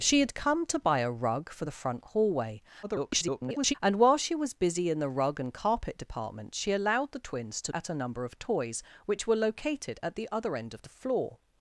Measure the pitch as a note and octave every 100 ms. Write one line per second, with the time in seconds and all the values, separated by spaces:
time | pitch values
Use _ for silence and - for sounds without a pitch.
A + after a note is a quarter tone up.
0 | - C#4+ C#4 - C#4+ D#4 E4 D#4 E3 C#3
1 | A#2+ A#2+ A#2+ A#2+ E3+ - D#3+ - C3 A#2+
2 | - A3 A3 D3 A2+ G#2+ - - G#3 G#3
3 | C#3 - E3 C3+ B2+ C4+ C4+ C#4+ G3 G3+
4 | B3 D4 - D#4+ D4 - F3+ E3+ F3 D#3
5 | C#3+ C3 C3+ D3 B2+ - G#3 A#3 - -
6 | - - A2 G#2+ G#2+ - G3+ G3+ G3+ A#3
7 | C#4+ C4+ - B2+ A2+ - - E3 - D#3
8 | B2 A#2+ B2 - - G3 A#2 A2+ - -
9 | - G#3 - A3 A3 A3 D4+ C#4+ - A2+
10 | E3 - A3 G#3+ A3 C3 A2+ G#2+ - -
11 | C4 A#3 C3 - _ _